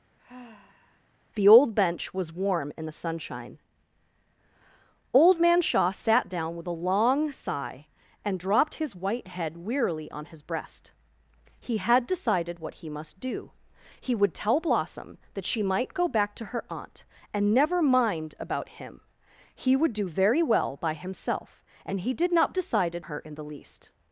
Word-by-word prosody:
The 200 -2 +5
old 230 0 +9
bench 175 -5 0
was 180 -4 -3
warm 175 -5 -2
in 160 - -7
the 155 - -6
sunshine. 165 0 -4 1.6
Old 335 +6 +7
Man 345 +1 +5
Shaw 180 - +2
sat 220 +3 +3
down 170 -2 -4
with 170 - -10
a 170 -1 -5
long 240 - +2
sigh, 145 - -3 0.4
and 195 -3 -2
dropped 200 - +2
his 310 - -3
white 195 +5 -4
head 170 -3 -6
wearily 170 - -2
on 150 +1 -9
his 160 -3 -10
breast. - - -6 0.7
He 230 -3 -3
had 240 +5 +3
decided 180 - 0
what 160 - -8
he 160 - -11
must 155 +4 -7
do. 255 +3 -6 0.5
He 250 - -2
would 200 -4 +2
tell 230 +9 +2
Blossom 330 - -1 0.2
that - - -7
she 220 -4 +1
might 195 +6 -1
go 355 -1 +1
back 205 -7 0
to 225 - -7
her 235 +1 -5
aunt - - -9 0.3
and 205 0 +1
never 310 +7 +3
mind 225 - +2
about - - -4
him - - -14 0.5
he 260 0 +2
would 310 -3 +1
do 205 -3 -1
very 200 - +2
well 225 - +1
by 160 -2 -1
himself 185 +4 -2 0.2
and 195 -1 -4
he 250 +7 -1
did 350 +5 0
not 335 +1 +3
decided 185 - 0
her 150 -3 -7
in 155 -1 -13
the 155 - -9
least. 150 -1 -6
200 Hz, 165 wpm, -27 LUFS, 170-255 Hz, 1.6 s, old